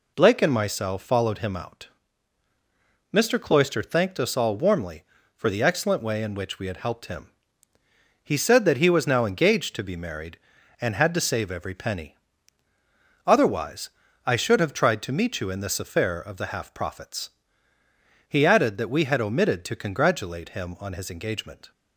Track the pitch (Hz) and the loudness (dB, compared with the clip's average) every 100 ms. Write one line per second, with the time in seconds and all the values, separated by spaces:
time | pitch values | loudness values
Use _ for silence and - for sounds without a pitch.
0 | _ - 185 254 180 117 104 - 98 98 | _ 6 6 6 2 2 0 -2 -4 -6
1 | - 123 113 104 107 92 80 _ - _ | 0 2 2 -2 -4 -6 -10 _ -20 _
2 | _ _ _ _ _ _ _ _ _ _ | _ _ _ _ _ _ _ _ _ _
3 | _ 196 226 240 - 147 139 110 - 160 | _ 0 2 -2 4 4 4 -2 -2 -2
4 | 185 190 123 131 113 101 180 196 92 78 | -2 -4 -4 0 0 2 0 0 -2 -12
5 | _ _ _ _ 113 101 139 - 202 190 | _ _ _ _ -4 2 0 0 -2 -2
6 | 113 107 110 98 92 - 92 92 120 117 | -2 -4 -4 -6 -8 -6 -8 -6 -6 -6
7 | - 82 - _ _ _ _ _ _ _ | -10 -12 -12 _ _ _ _ _ _ _
8 | _ _ - 147 - 247 196 127 175 170 | _ _ -6 -4 4 6 6 4 4 4
9 | 147 127 113 92 175 220 - - 95 87 | 2 2 2 2 2 2 -2 -8 -8 -8
10 | 85 78 82 - _ _ _ _ 120 101 | -8 -10 -12 -16 _ _ _ _ -4 2
11 | 160 170 - 120 101 90 95 90 117 95 | 2 2 -2 -2 -2 -6 -8 -6 -6 -6
12 | 76 _ _ _ _ _ _ _ _ _ | -8 _ _ _ _ _ _ _ _ _
13 | _ _ - 226 226 92 76 - - _ | _ _ 4 6 6 2 -6 -10 -16 _
14 | _ _ - 120 - 233 160 - 131 107 | _ _ -2 0 2 2 2 2 2 2
15 | - 139 240 - 98 95 101 - 98 175 | -2 -2 -2 -2 -6 -4 -4 -6 -2 0
16 | 107 85 101 92 101 98 - - 80 - | 0 -2 -10 -10 -8 -8 -10 -8 -8 -8
17 | - - - _ _ _ _ _ _ _ | -14 -12 -12 _ _ _ _ _ _ _
18 | _ _ _ 147 151 214 127 101 110 143 | _ _ _ 2 4 4 2 -2 -4 -2
19 | 131 135 107 127 202 95 - 117 104 95 | 0 0 0 0 0 -2 -6 -8 -8 0
20 | 160 180 92 85 82 101 90 87 101 92 | 0 0 -8 -10 -10 -10 -10 -10 -10 -10
21 | 92 85 107 110 - 69 - _ _ | -10 -10 -8 -8 -10 -20 -20 _ _